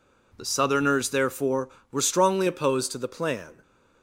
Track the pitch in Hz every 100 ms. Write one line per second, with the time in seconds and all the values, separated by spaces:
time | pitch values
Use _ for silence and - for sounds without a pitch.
0 | _ _ _ - - - 135 139 143 139
1 | 123 135 131 - 135 131 131 - _ 139
2 | 135 180 190 190 185 180 147 131 127 127
3 | 123 - 165 113 80 - _ _ _ _